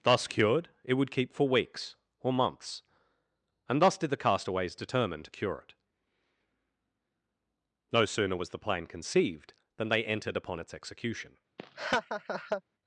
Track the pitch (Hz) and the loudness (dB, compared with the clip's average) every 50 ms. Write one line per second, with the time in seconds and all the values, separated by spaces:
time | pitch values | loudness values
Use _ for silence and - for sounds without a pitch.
0 | _ 123 123 120 - - - - 110 104 123 160 - - _ _ _ - 127 131 | _ 6 6 6 4 -2 2 4 4 4 4 2 -2 -6 _ _ _ 0 2 2
1 | 139 131 - 135 123 - - - 143 135 127 117 82 - - - - - - _ | 2 0 0 -2 -2 -2 0 0 2 4 4 4 2 2 -8 -12 -12 -12 -14 _
2 | _ _ _ _ - 127 127 127 127 101 69 _ - - - - _ _ _ _ | _ _ _ _ -2 0 2 2 2 0 0 _ -14 -14 -14 -14 _ _ _ _
3 | _ _ _ _ _ _ _ _ _ _ _ _ _ - 120 151 175 190 - - | _ _ _ _ _ _ _ _ _ _ _ _ _ -2 2 4 4 4 4 2
4 | 165 147 139 - - 120 101 92 - - 92 92 92 87 - - - - - 127 | -2 -2 -2 0 2 2 2 2 0 -2 -2 -2 -2 -2 -4 -10 -10 -2 0 0
5 | 120 95 82 76 78 - - - - 95 78 - - - - _ _ _ _ _ | 0 0 -2 -8 -10 -16 -8 -4 -4 -4 -4 -6 -10 -20 -20 _ _ _ _ _
6 | _ _ _ _ _ _ _ _ _ _ _ _ _ _ _ _ _ _ _ _ | _ _ _ _ _ _ _ _ _ _ _ _ _ _ _ _ _ _ _ _
7 | _ _ _ _ _ _ _ _ _ _ _ _ _ _ _ _ _ _ - 117 | _ _ _ _ _ _ _ _ _ _ _ _ _ _ _ _ _ _ 2 2
8 | 110 - - - 101 95 92 90 90 - - 87 - 110 98 87 82 - - 85 | 4 4 2 0 0 2 0 -2 -4 -6 -8 -8 -4 -4 -4 -4 -4 -8 -12 -12
9 | 78 - - 185 180 110 82 76 - - _ _ _ _ _ - 113 110 113 110 | -10 0 2 2 2 2 -4 -8 -16 -20 _ _ _ _ _ -6 0 0 2 0
10 | 110 110 110 107 - - 87 - - - 90 85 82 - - 78 - - - - | 2 0 -4 -4 -4 -4 -6 -4 -6 -6 -8 -8 -8 -12 -14 -14 -14 -16 -12 -6
11 | - 117 104 - - - _ _ _ _ _ - - - _ - - - 262 233 | -6 -6 -6 -6 -12 -16 _ _ _ _ _ -20 -20 -20 _ -10 -4 -2 -2 -2
12 | - - 220 208 - - 190 185 - - 214 196 _ _ _ _ _ | -2 -4 -10 -10 -8 -8 -10 -10 -4 -4 -6 -6 _ _ _ _ _